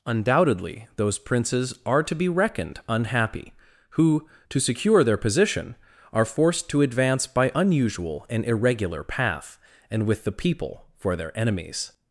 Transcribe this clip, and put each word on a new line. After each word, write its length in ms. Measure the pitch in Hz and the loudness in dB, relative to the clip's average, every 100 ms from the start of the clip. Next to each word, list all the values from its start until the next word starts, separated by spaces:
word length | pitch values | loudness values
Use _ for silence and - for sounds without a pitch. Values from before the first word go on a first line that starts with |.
Undoubtedly 800 | - 113 107 139 170 92 87 87 - | -2 0 2 4 4 2 -4 -12 -14
those 240 | - 104 101 | -2 -2 -2
princes 580 | - 123 117 127 127 - | -2 -2 0 -2 -4 -8
are 160 | - 135 | 0 0
to 140 | 160 | 0
be 120 | 160 180 | -2 0
reckoned 520 | 170 220 - 80 - - | 0 0 -2 -8 -10 -4
unhappy, 640 | 113 110 123 110 - - - _ _ _ | -2 0 0 -2 -4 -14 -20 _ _ _
who, 360 | - 160 156 - _ _ | 2 4 2 -2 _ _
to 100 | 139 | -2
secure 440 | - 120 208 214 | -2 0 4 4
their 140 | 117 104 | 6 2
position, 580 | 113 120 208 - 82 - _ _ - | 2 2 2 0 -8 -16 _ _ -4
are 120 | 110 | 0
forced 440 | 113 - 160 170 - | 0 2 2 2 -2
to 120 | 147 | 0
advance 460 | 143 120 131 131 - | 2 2 2 0 0
by 240 | - 131 | 0 0
unusual 720 | 143 196 156 117 - 85 76 - | 2 2 4 2 -2 -6 -8 -4
and 160 | 113 | -4
irregular 580 | 117 110 120 117 92 78 | -2 2 2 0 -4 -6
path, 560 | 76 - 120 78 - - _ _ _ | -8 -2 -2 -2 -10 -20 _ _ _
and 180 | 110 107 | -2 0
with 160 | 104 | 0
the 80 | - | -2
people 560 | - 180 165 67 - - | -2 -2 -2 -6 -10 -20
for 220 | _ 98 87 | _ -4 -4
their 200 | 80 110 | -6 -2
enemies. 600 | 113 95 85 - - _ _ | -2 -2 -6 -10 -10 _ _